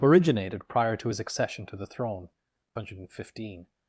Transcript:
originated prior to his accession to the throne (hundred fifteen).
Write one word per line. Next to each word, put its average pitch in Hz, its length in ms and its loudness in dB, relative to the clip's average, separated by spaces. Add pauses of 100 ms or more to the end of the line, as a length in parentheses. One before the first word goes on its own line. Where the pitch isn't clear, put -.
originated 135 640 4
prior 113 300 2
to - 120 -4
his 110 120 -2
accession 110 460 -4
to - 100 -14
the 98 100 -10
throne 98 440 -8 (440)
(hundred 104 240 -12 (140)
fifteen). 98 560 -12 (220)